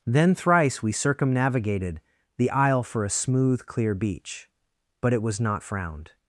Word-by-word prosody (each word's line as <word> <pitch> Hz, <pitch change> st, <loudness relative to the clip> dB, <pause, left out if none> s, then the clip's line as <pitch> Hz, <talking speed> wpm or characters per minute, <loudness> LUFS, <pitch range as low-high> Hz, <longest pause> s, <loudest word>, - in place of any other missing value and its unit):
Then 155 Hz, +10 st, +5 dB
thrice 175 Hz, -6 st, +3 dB
we 110 Hz, -, -1 dB
circumnavigated 125 Hz, -, -1 dB, 0.4 s
the 125 Hz, +1 st, +2 dB
isle 135 Hz, -1 st, +3 dB
for 115 Hz, -2 st, -4 dB
a -, -, -5 dB
smooth, 130 Hz, +3 st, +1 dB
clear 110 Hz, -3 st, -2 dB
beach; 100 Hz, -2 st, -7 dB, 0.5 s
but 125 Hz, -1 st, +1 dB
it 120 Hz, -, +1 dB
was 110 Hz, -1 st, -3 dB
not 105 Hz, -3 st, -2 dB
frowned. 80 Hz, -6 st, -9 dB
120 Hz, 155 wpm, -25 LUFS, 105-130 Hz, 0.5 s, Then